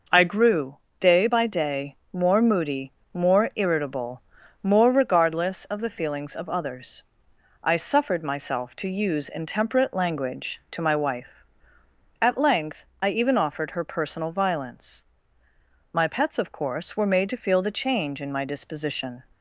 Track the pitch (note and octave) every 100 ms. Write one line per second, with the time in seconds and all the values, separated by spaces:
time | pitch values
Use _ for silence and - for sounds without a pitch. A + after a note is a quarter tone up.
0 | _ F3+ F3 G3+ A#3 F3 C3+ - _ _
1 | F#3 F3 G#3+ A#3 A#3 F#3 D3 C#3 C#3+ _
2 | _ F3+ F3+ G3+ A#3 G3 D3+ C3+ C3+ _
3 | _ F3+ F3 G3 A3+ - F#3 D#3+ C#3+ C3+
4 | A#2+ B2+ _ - - _ F#3+ G#3 A#3+ B3+
5 | B3+ F3 E3 D#3+ F3 F#3+ - G#3 A3 -
6 | D#3 C#3+ D3 - F3+ F3 D3 B2+ B2+ -
7 | _ _ _ _ _ _ D#3+ E3 - C#4+
8 | C#4+ F3 C#3+ C#3 - B2+ B2 - F#3+ F#3+
9 | G#3 D3+ C#3 - D#3+ G#3+ A3 B3+ C4 F#3
10 | F3+ D3+ C3 C3 - - _ - D#3+ D3+
11 | C#3+ B2 - - _ _ _ _ _ _
12 | _ _ A#3 B3 D4 F#3 D#3 - - _
13 | G3+ G#3 A#3+ B3 D3+ - D#3 F3 E3 -
14 | D3+ - D#3+ F3 F#3+ E3 B2+ A#2 - -
15 | _ _ _ _ _ _ _ _ _ E3
16 | D#3+ - D4+ - F#3+ - C#3 C3+ - -
17 | G#3 F#3 G3 B3 - F#3 F#3+ - C4 B3
18 | D3 C#3 C#3+ C#3 C#3 C#3+ - D3+ D3+ -
19 | C3 B2 _ _